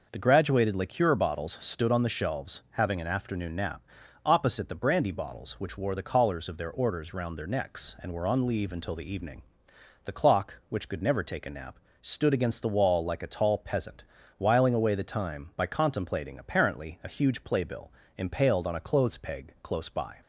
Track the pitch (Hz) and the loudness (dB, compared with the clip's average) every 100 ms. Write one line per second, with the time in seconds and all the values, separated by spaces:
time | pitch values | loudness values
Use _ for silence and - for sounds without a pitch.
0 | _ 101 120 143 147 131 110 95 92 - | _ 0 6 6 8 4 4 2 -2 2
1 | 170 120 87 76 78 - - - 117 120 | 2 4 2 0 -4 -4 -6 0 2 2
2 | 120 - 90 76 69 - _ - 104 92 | 2 0 -2 -2 -6 -10 _ -2 0 0
3 | 82 95 - 92 85 85 101 - _ - | -2 -4 -4 -6 -4 -2 -4 -6 _ -20
4 | - _ 151 160 127 - 101 85 127 175 | -20 _ 2 4 4 0 -4 -2 0 2
5 | 104 85 73 60 - - 90 - 98 95 | 0 -4 -8 -10 -12 -8 -8 -6 -4 -4
6 | - 127 117 85 87 82 82 - 120 87 | 2 4 4 2 -6 -6 -8 -2 -2 -2
7 | 80 92 85 80 78 127 - - - - | -8 -8 -6 -6 -4 -4 -4 -6 -6 -6
8 | 90 85 90 127 123 113 98 87 - 82 | -8 -2 0 2 0 0 -2 -4 -6 -6
9 | 78 98 82 65 - _ _ - - _ | -6 -8 -8 -14 -20 _ _ -20 -20 _
10 | - - 147 101 - - _ 110 - 90 | -12 4 6 6 0 -16 _ -6 -4 -2
11 | 127 127 - 80 71 71 65 - _ _ | 0 0 -2 -8 -8 -10 -12 -18 _ _
12 | - - 151 135 120 - 113 101 98 87 | -6 2 2 4 2 0 0 4 4 4
13 | 82 82 85 - 107 104 - 98 - - | 0 -4 -6 0 2 2 -2 -4 -4 -12
14 | - - - _ 98 123 131 117 110 98 | -20 -20 -20 _ 4 4 4 4 2 0
15 | 95 113 92 73 73 - 90 - 156 107 | -2 -4 -4 -6 -10 -4 -4 0 0 0
16 | 90 85 69 67 - 185 120 67 80 - | -4 -4 -4 -12 -4 0 2 0 -12 -12
17 | - - 139 123 - 107 85 62 - - | -14 0 0 0 -2 -2 -2 -8 -14 -20
18 | _ - 95 - 135 95 87 82 - 147 | _ -6 -4 2 4 4 0 -4 0 2
19 | 123 - - 69 71 _ - 87 - - | 2 -2 -8 -10 -12 _ -6 -4 -4 -6
20 | 58 - | -6 -10